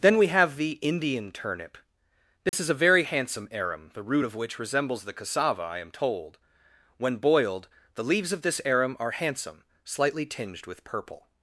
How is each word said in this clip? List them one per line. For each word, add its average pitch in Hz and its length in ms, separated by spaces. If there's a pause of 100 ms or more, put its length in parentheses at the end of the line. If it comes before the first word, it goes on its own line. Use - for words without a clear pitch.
Then 208 160
we 208 100
have 170 280
the 151 260
Indian 143 500
turnip; 87 460 (680)
this - 160
is 165 120
a 147 140
very 180 180
handsome 127 480
arum, 85 420
the 110 80
root 135 240
of 113 100
which 113 240
resembles 127 460
the 101 100
cassava, 120 480
I 85 180
am 85 120
told, 90 460 (640)
when 127 180
boiled: 107 500 (280)
the 113 100
leaves 180 260
of 185 100
this 170 220
arum 127 380
are 117 180
handsome, 131 460 (180)
slightly 147 420
tinged 101 420
with 90 180
purple. - 420 (160)